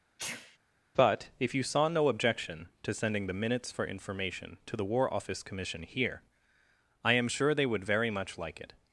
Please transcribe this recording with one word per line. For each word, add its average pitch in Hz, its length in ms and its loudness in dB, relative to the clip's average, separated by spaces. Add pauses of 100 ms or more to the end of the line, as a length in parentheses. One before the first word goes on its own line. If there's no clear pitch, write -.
(960)
But, 110 320 6 (100)
if 123 160 0
you 135 80 0
saw 147 260 2
no 160 200 4
objection 107 600 0 (140)
to 110 120 -2
sending 104 320 -2
the 92 80 -4
Minutes 113 360 -2
for - 160 -4
information 95 760 -8
to - 140 -6
the 104 60 0
War 117 280 0
Office 95 300 -4
Commission 92 400 -8
here, 101 400 -4 (840)
I 113 80 6
am 120 160 4
sure 143 260 2
they 143 120 2
would 107 180 0
very 110 300 0
much 98 260 -4
like 82 220 -8
it. - 140 -16 (180)